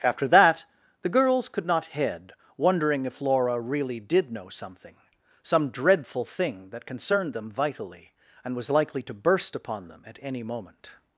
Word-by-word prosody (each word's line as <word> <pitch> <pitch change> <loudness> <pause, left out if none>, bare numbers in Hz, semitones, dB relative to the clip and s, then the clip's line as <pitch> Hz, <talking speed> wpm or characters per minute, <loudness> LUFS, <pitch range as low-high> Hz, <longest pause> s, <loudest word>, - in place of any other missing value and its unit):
After - - +1
that, - - +8 0.4
the - - -2
girls 255 -1 +3
could 200 - -5
not 170 -2 0
head 95 - -5 0.2
wondering 150 -7 +2
if 130 - -8
Laura 130 -3 +1
really 125 0 -4
did 130 - +1
know 105 -5 -10
something 95 -1 -10 0.5
some 160 -4 +2
dreadful 140 -6 +2
thing 95 - -5
that 115 +4 -13
concerned 190 +8 -1
them 110 -1 -8
vitally 105 - -5 0.3
and 125 0 -6
was 120 -2 -4
likely 150 -1 +1
to 125 - -11
burst 170 - +1
upon 105 -6 -8
them 80 0 -22
at 110 +1 -18
any 130 -3 -7
moment. 115 -6 -11
130 Hz, 165 wpm, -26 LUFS, 110-155 Hz, 0.5 s, that